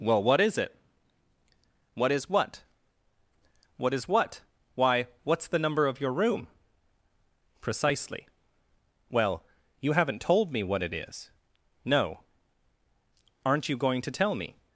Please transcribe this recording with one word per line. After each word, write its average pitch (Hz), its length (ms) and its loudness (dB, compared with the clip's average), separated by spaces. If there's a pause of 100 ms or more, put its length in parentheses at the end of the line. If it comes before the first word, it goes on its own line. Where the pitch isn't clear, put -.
"Well 107 220 4
what 135 180 4
is 208 160 0
it?" - 180 -4 (1160)
"What 127 180 0
is 139 160 -2
what?" 180 360 -2 (1120)
"What 127 160 0
is 131 140 -6
what! 202 340 0 (320)
Why, 123 320 2 (180)
what's 160 240 -2
the 170 120 -2
number 156 260 2
of 127 160 -2
your 135 100 -2
room?" 151 360 -2 (1120)
"Precisely." - 640 -4 (840)
"Well, 107 340 0 (340)
you 139 120 -2
haven't 147 280 0
told 185 320 2
me 117 120 -2
what 95 180 0
it 85 100 -4
is." - 380 -10 (560)
"No." 117 380 0 (1200)
"Aren't 143 240 0
you 139 80 -2
going 127 240 0
to - 80 -8
tell 196 240 -2
me?" 92 220 -8 (200)